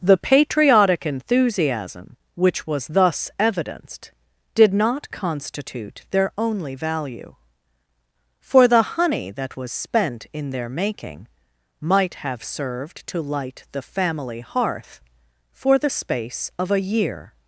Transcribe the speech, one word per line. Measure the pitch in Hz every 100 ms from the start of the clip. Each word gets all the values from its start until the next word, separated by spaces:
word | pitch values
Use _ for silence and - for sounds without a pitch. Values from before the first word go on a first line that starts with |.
The | 180 190
patriotic | - 277 294 - 302 226 196 175
enthusiasm | 156 135 - 254 254 208 147 117 95 90 - - _
which | - 180 -
was | - 147 -
thus | 165 185 - - -
evidenced | 226 180 113 76 - - - _ _ _ _
did | - 214
not | 196 220 269 -
constitute | - 180 147 - - - 127 107 - _
their | 190 190 -
only | 226 214 151
value, | 135 160 160 143 120 - - _ _ _ _ _ _ _ _ _ _
for | _ 262 247
the | 233
honey | - - 349 175 95
that | 104 135 -
was | 127
spent | - - 226 165 120 -
in | 151 143
their | 131 120
making | 135 202 208 101 73 110 _ _ _ _ _
might | 156 196 185
have | - 143 123
served | - - 135 123 147 - -
to | 170
light | 143 143 131 - _
the | 139
family | - - 180 156 127 117
hearth | 120 254 202 95 - - _ _ _ _ _
for | _ 269 269
the | 185
space | - - 131 113 - - -
of | 180
a | 196
year. | 190 226 165 85 78 _